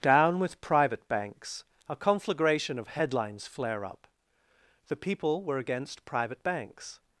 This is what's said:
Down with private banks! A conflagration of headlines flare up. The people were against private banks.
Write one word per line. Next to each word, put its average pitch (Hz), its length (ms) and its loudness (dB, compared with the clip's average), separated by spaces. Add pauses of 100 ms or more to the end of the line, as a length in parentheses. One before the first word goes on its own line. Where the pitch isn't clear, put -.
Down 156 380 6
with 185 220 -4
private 143 460 2
banks! - 560 -6 (240)
A 143 80 -8
conflagration 160 840 0
of 110 80 -10
headlines 117 580 -4
flare 113 400 -6
up. - 220 -14 (800)
The 156 80 -4
people 170 480 -2
were 143 160 -2
against 131 460 -6
private 120 360 -4
banks. - 580 -8 (200)